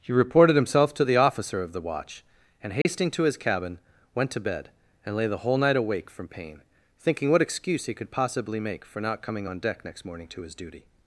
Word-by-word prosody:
He - - -9
reported 135 +7 +7
himself 145 +2 +4
to 145 - +2
the 130 -2 +3
officer 110 -6 +3
of 85 -2 -9
the 90 - -7
watch, 85 0 -9 0.4
and - - -8
hasting 175 +4 0
to 165 - -1
his 150 -5 +2
cabin, 90 -2 -3 0.3
went - - -1
to - - -5
bed, - - -6 0.4
and 105 0 -5
lay 110 0 0
the 100 - -3
whole 125 +3 0
night 140 0 +4
awake 110 -4 -2
from - - -14
pain, 75 -3 -15 0.4
thinking 145 -3 0
what 170 +1 +6
excuse 165 0 -2
he - - -5
could - - -12
possibly 125 -4 -3
make 105 -4 -7
for 105 - -10
not 110 -1 -4
coming 105 -2 -7
on 95 -2 -8
deck - - -4
next - - -14
morning 85 -2 -13
to 90 +2 -12
his 85 0 -14
duty. 85 -2 -16
115 Hz, 230 wpm, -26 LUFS, 90-145 Hz, 0.4 s, reported